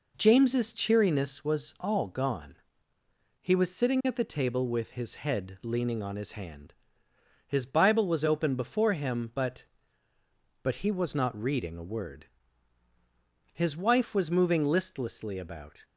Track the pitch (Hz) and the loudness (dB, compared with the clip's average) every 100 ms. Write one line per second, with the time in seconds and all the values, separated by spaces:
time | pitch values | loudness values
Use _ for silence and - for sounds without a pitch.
0 | _ - 214 247 269 262 208 - - 226 | _ 2 6 8 6 4 0 -2 2 4
1 | 202 143 135 - 147 151 - - 196 214 | 4 2 0 -4 -2 -2 -4 -8 -2 -2
2 | 101 127 135 98 73 73 _ _ _ _ | -2 -2 -2 -2 -8 -20 _ _ _ _
3 | _ _ _ _ - 185 180 - 247 262 | _ _ _ _ 0 2 2 0 2 2
4 | 262 247 233 151 127 123 127 117 110 - | 0 -2 -4 0 0 0 0 -2 -4 -6
5 | 117 - 147 113 92 92 117 120 120 113 | -8 -6 -2 -2 -4 -10 -4 -2 0 -2
6 | 101 101 101 - 90 73 73 _ _ _ | -4 -6 -8 -10 -10 -12 -18 _ _ _
7 | _ _ _ _ _ 139 123 160 196 220 | _ _ _ _ _ -4 0 4 4 4
8 | 190 160 151 151 147 127 123 - 220 170 | 2 0 2 0 0 -2 -2 0 0 0
9 | 139 120 117 - 127 - _ _ _ _ | -2 -2 -4 -2 -4 -4 _ _ _ _
10 | _ _ _ _ _ _ 131 - 202 185 | _ _ _ _ _ _ -4 0 -2 -2
11 | 175 143 127 107 120 143 87 82 85 110 | -2 0 -2 -2 -2 -2 -4 -8 -6 -6
12 | 85 69 - _ _ _ _ _ _ _ | -6 -10 -20 _ _ _ _ _ _ _
13 | _ _ _ _ _ - 165 147 202 247 | _ _ _ _ _ -4 -4 0 2 2
14 | - 202 156 175 180 165 143 175 - - | 2 -2 2 2 4 4 4 2 0 -6
15 | 120 - 107 95 85 80 76 - - | -6 -6 -6 -6 -8 -12 -14 -18 -20